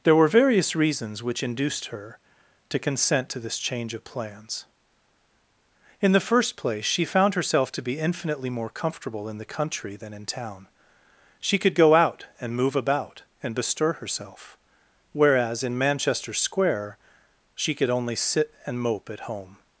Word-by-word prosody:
There 160 -2 +7
were 160 0 +8
various 230 - +5
reasons 140 -9 0
which 120 +2 -3
induced 135 +3 -2
her - - -13 0.5
to - - -1
consent 140 -1 +1
to 130 - -5
this 115 -1 -4
change 120 -2 -4
of 115 - -9
plans. 110 -3 -8 1.3
In 195 - +4
the 195 - +7
first 240 +4 +2
place 110 -1 -4
she 170 - +2
found 195 +4 +3
herself 135 -7 +1
to - - -5
be 125 +4 -4
infinitely 155 -5 -3
more 115 -2 -6
comfortable 110 -10 -6
in 110 - -9
the 110 - -10
country 150 -7 -5
than 105 0 -13
in 105 0 -14
town. 105 -4 -7 0.7
She 200 - +2
could 195 0 +2
go 160 -3 +8
out 165 +1 +4
and 120 -2 -6
move 130 +3 0
about 140 0 -1 0.2
and 120 -4 -4
bestir 155 +7 0
herself, - - -8 0.5
whereas 130 -6 +3
in 125 -1 -3
Manchester 135 -4 0
Square 105 - 0 0.6
she 155 - -1
could 125 - +1
only 120 -1 -1
sit 155 +6 +1 0.2
and 120 0 -5
mope 115 -5 -2
at 105 - -11
home. 100 -1 -10
130 Hz, 165 wpm, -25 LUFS, 115-155 Hz, 1.3 s, were